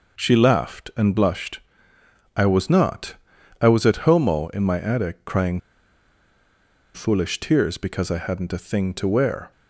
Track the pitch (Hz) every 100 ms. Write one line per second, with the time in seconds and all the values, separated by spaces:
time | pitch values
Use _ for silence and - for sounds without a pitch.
0 | _ - - 120 123 98 62 - - -
1 | 104 98 98 85 - - _ _ _ _
2 | _ _ _ - 101 95 - 180 131 -
3 | - - _ _ _ _ 117 113 113 -
4 | - 170 123 78 80 101 98 87 92 123
5 | 90 - - 98 90 90 _ _ _ _
6 | _ _ _ _ _ _ _ _ _ -
7 | - 101 85 - - 151 85 - 95 -
8 | 90 85 - 92 90 90 - 104 95 90
9 | 98 110 135 - - _